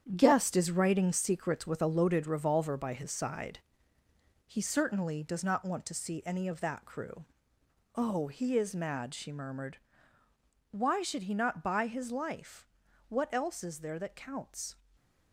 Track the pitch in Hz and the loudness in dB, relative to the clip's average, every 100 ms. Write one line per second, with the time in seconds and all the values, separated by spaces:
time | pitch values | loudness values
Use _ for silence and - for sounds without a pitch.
0 | - 185 277 269 - 185 175 175 185 196 | -6 8 10 10 6 2 2 4 4 6
1 | 185 - - 185 - 156 - 160 160 160 | 4 2 0 0 0 -2 -2 0 2 4
2 | 175 170 151 156 151 156 156 139 139 123 | 4 4 0 0 2 2 2 -4 -4 -6
3 | - - 135 165 - - _ _ _ _ | -6 -4 -4 -4 -10 -12 _ _ _ _
4 | _ _ _ _ _ 220 - 285 302 196 | _ _ _ _ _ -4 0 0 0 0
5 | 170 151 151 170 190 185 185 165 - 165 | -2 -4 -4 -4 0 -2 -2 -6 -6 -8
6 | - 160 175 180 185 160 165 139 - - | -6 -6 -4 -4 -4 -2 -4 -4 -10 -10
7 | - - 156 _ _ _ _ _ _ - | -10 -12 -16 _ _ _ _ _ _ -2
8 | 233 185 147 - 247 247 202 180 160 139 | 0 0 -2 -4 0 2 0 -2 -2 -4
9 | 123 - - 147 135 135 135 160 _ _ | -6 -10 -10 -8 -8 -6 -8 -10 _ _
10 | _ _ _ _ _ _ _ 202 254 381 | _ _ _ _ _ _ _ 0 2 2
11 | 349 285 185 208 240 - 180 196 226 240 | 0 -4 -2 2 2 0 0 0 0 -4
12 | 247 247 311 - - - _ _ _ _ | -4 -4 -4 -6 -12 -20 _ _ _ _
13 | _ 226 302 247 320 - 175 151 156 156 | _ -2 0 0 -2 -4 -8 -8 -8 -6
14 | 202 - - 269 - - - - _ _ | -8 -10 -10 -10 -10 -10 -10 -10 _ _
15 | _ _ _ | _ _ _